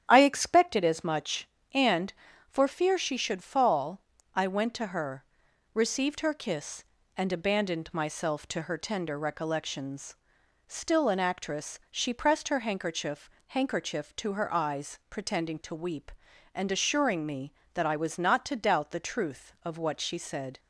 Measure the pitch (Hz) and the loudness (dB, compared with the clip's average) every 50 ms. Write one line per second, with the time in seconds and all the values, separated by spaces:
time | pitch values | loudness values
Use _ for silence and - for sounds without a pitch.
0 | _ - 226 262 285 277 269 - - - - 349 349 349 - 214 175 160 165 160 | _ 10 10 10 10 8 6 0 -4 6 6 6 6 6 2 2 2 2 2 2
1 | - 175 156 151 - - - - - _ _ _ _ _ - 269 269 233 185 165 | 0 0 -2 0 -2 -4 -8 -8 -8 _ _ _ _ _ 0 2 4 4 4 2
2 | 185 196 - _ - - - - _ _ - - 269 269 - - 349 370 381 - | 0 -6 -10 _ -20 -20 -20 -20 _ _ 2 2 2 2 2 0 2 2 2 2
3 | - - 262 240 - - 214 185 - - - 277 254 220 170 143 135 156 190 - | 0 -4 -4 -4 -2 -4 -4 -6 -8 -2 2 4 4 6 4 2 0 -4 -8 -12
4 | _ _ _ _ _ _ _ 190 190 190 185 208 220 233 226 - 233 190 180 175 | _ _ _ _ _ _ _ -2 0 0 0 0 0 -2 -2 -6 -6 -4 -4 -4
5 | 156 139 131 135 _ _ _ _ _ _ _ _ _ _ _ 214 233 226 - - | -4 -4 -6 -10 _ _ _ _ _ _ _ _ _ _ _ 0 0 0 0 -2
6 | 269 294 294 - - 311 294 - - 226 165 147 - - - - - _ _ _ | -2 -2 -2 -2 -2 -2 -2 -2 -4 -4 -4 -4 -4 -10 -14 -14 -18 _ _ _
7 | _ _ _ - 185 190 185 170 170 196 202 208 208 185 170 165 160 - - 165 | _ _ _ -4 -2 -2 -2 -2 0 0 2 2 0 0 -2 -4 -4 -4 -2 -2
8 | 151 151 - - - 160 151 147 - _ - 170 156 - 170 156 - - 220 185 | -2 -2 -4 -2 -2 -2 -2 -2 -6 _ -6 -6 -4 -4 -6 -6 -4 -4 -4 -4
9 | 170 156 147 143 156 151 147 - 165 160 160 156 - - - 151 135 135 139 139 | -2 -4 -4 -2 -4 -4 -4 -4 -4 -2 -2 -2 -4 -6 -8 -6 -8 -8 -8 -10
10 | - - - _ _ _ _ _ _ _ _ _ _ _ - - - - 330 320 | -12 -16 -18 _ _ _ _ _ _ _ _ _ _ _ -14 -12 -2 2 2 4
11 | 302 233 190 190 185 180 180 - - - 147 151 - - - - _ _ - - | 4 4 2 2 2 0 -2 -4 -6 -6 -6 -6 -6 -10 -16 -16 _ _ -6 -4
12 | - 247 233 - - 294 311 311 - - 302 262 220 226 196 190 - 170 160 - | -4 -4 -4 2 2 2 2 2 0 -4 -4 -2 -2 -2 -4 -2 -4 -4 -4 -4
13 | - 151 147 - - - _ _ _ _ - 269 269 262 - 180 - - - 151 | -6 -6 -6 -8 -12 -20 _ _ _ _ -2 -2 -2 0 -2 -4 -4 -2 -6 -6
14 | 147 - _ - - 214 196 202 208 - - 170 156 147 143 139 147 - - - | -6 -6 _ -6 -6 -4 -2 -2 -2 0 0 0 0 0 -2 -4 -8 -10 -16 -18
15 | _ _ - 220 196 - 208 175 165 160 160 151 - - 170 156 165 180 165 143 | _ _ -12 -10 -6 -2 -2 -2 -2 -2 -6 -8 -8 -10 -8 -6 -4 -4 -4 -6
16 | _ - - - _ _ - - _ _ _ - 190 190 190 190 - - - 294 | _ -12 -20 -20 _ _ -20 -20 _ _ _ -4 -2 0 0 0 0 2 2 2
17 | 285 262 196 165 151 151 147 131 135 143 _ _ _ _ _ 175 165 156 156 151 | 2 2 2 0 -2 -4 -4 -6 -8 -10 _ _ _ _ _ 0 0 0 2 0
18 | 165 156 - - 175 185 233 254 - - 294 220 - 214 185 156 151 _ - 175 | 0 -2 -2 0 4 4 4 2 2 -4 -6 0 2 4 4 4 2 _ -6 -8
19 | - - - 247 196 151 131 - - - - _ _ 175 156 165 165 156 143 - | -6 -4 -4 -2 -4 -4 -4 -10 -18 -20 -20 _ _ -10 -6 -2 -2 -4 -2 -2
20 | - - - 170 - - - 147 135 131 131 - _ | -6 -6 -6 -8 -8 -8 -8 -6 -6 -8 -10 -12 _